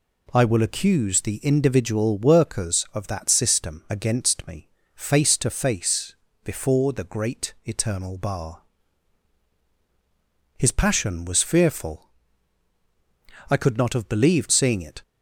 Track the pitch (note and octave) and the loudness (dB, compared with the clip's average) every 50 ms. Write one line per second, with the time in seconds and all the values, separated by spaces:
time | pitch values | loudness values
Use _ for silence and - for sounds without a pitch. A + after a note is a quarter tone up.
0 | _ _ _ _ _ - - B2 B2 A2+ A2+ A2+ A2 G#2 - - - G3+ G3 D3+ | _ _ _ _ _ -2 2 2 4 4 4 2 2 0 -2 0 2 2 2 2
1 | A2+ F#2+ F#2 - - A2 G#2 G#2+ - D3 C#3+ D3+ C3+ C#3 B2+ C3 A#2+ A2+ G#2+ G#2+ | 0 0 -2 -2 -2 -2 -8 -2 0 2 2 4 2 4 4 2 2 2 0 0
2 | G#2+ A2+ G#2+ G2 A2 C3+ D#3+ E3+ D3 - - G#2+ F2+ E2 - - - - - G#2+ | 2 0 0 2 4 6 6 6 4 2 -2 -8 -6 -2 -4 -4 -4 -4 -10 -10
3 | G2 - G#2+ F#2 - - - - B2 - - - - F2+ D#2 D#2 _ - A2 G2+ | -8 -6 -10 -6 -2 0 0 2 2 0 0 -2 -2 -8 -12 -14 _ -10 -8 -4
4 | - A2+ A2 C3 - - - - - - - D#3+ _ _ _ _ _ _ _ - | -2 -2 -2 0 0 -2 -2 -2 -6 -14 -16 -16 _ _ _ _ _ _ _ -16
5 | - - C#3+ D3 D3+ - - - - A#2 - - - C3+ A2+ E2+ - - - - | -4 0 2 2 4 2 0 0 -2 -6 -4 -2 -2 -2 -2 -2 -4 -4 -4 -4
6 | - - _ _ _ _ _ _ _ - - - - C3+ C3 C3 C3 C#3+ C3 A2 | -6 -10 _ _ _ _ _ _ _ -12 -10 -4 0 0 2 2 2 0 -2 -4
7 | F2+ - - G#2+ G#2+ A#2 C#3 _ - - - - _ - A2 - - A#2 G2+ F#2 | -10 -8 -6 -4 -4 -4 -4 _ -10 -10 -10 -12 _ -8 -6 -4 -4 -4 -4 -6
8 | F#2 F#2 F#2+ F2+ F2+ G#2 G2 F2 D#2+ D#2+ D#2+ - _ _ _ _ _ _ _ _ | -8 -10 -10 -8 -6 -6 -6 -6 -8 -12 -14 -18 _ _ _ _ _ _ _ _
9 | _ _ _ _ _ _ _ _ _ _ _ _ _ _ _ _ _ _ _ _ | _ _ _ _ _ _ _ _ _ _ _ _ _ _ _ _ _ _ _ _
10 | _ _ _ _ _ _ _ _ _ _ _ - C#3+ C3 - - - G#3 F#3+ - | _ _ _ _ _ _ _ _ _ _ _ 0 0 2 2 2 2 2 0 0
11 | - G#2+ F2 E2 E2+ F2+ F2+ - - - - E3+ F3 D#3 - - - E2 D#2 - | -2 -4 -6 -6 -8 -2 -2 -2 0 2 4 4 4 4 2 -2 -10 -10 -10 -12
12 | _ _ _ _ _ _ _ _ _ _ _ _ _ _ _ _ _ _ _ _ | _ _ _ _ _ _ _ _ _ _ _ _ _ _ _ _ _ _ _ _
13 | _ _ _ _ _ - - - - - C#3 C3+ - C#3+ A2 A2+ B2+ A2+ - B2+ | _ _ _ _ _ -20 -20 -20 -2 -2 -2 2 2 0 2 2 -2 0 0 -4
14 | G#2 _ A2 G#2 A#2 E3 F#3 C#3+ - - - - C3+ B2+ A2+ F#2+ E2 D2 _ - | -2 _ 0 4 4 4 4 2 2 2 0 2 2 2 0 -2 -6 -10 _ -20
15 | _ _ _ _ | _ _ _ _